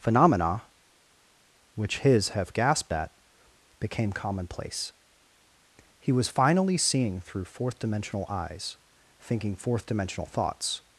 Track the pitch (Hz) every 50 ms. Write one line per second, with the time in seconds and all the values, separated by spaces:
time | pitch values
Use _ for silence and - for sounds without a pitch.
0 | - 117 113 123 156 180 127 92 82 85 92 110 - - _ _ _ _ _ _
1 | _ _ _ _ _ _ _ _ _ _ _ _ _ _ _ 107 107 98 - -
2 | - 139 127 107 95 - - 104 92 - - 110 117 135 127 - - _ 82 78
3 | 80 - _ _ _ _ _ _ _ _ _ _ _ _ _ _ - - - -
4 | 113 104 101 - - 104 98 95 90 - - - - - - - - - - _
5 | _ _ _ _ _ _ _ _ _ _ _ _ _ _ _ - _ _ _ _
6 | - - 131 127 123 - - - 127 139 170 190 190 190 185 165 - - - 135
7 | 127 107 92 92 90 - - 101 92 - - - 123 127 - - - 113 107 104
8 | 101 - - 101 92 - 101 92 85 80 80 - - - - _ _ _ _ _
9 | _ _ _ _ - - 120 110 110 104 95 - - 123 120 113 - - 113 104
10 | 95 90 - - 82 - - 123 98 78 - - - - - - _ _ _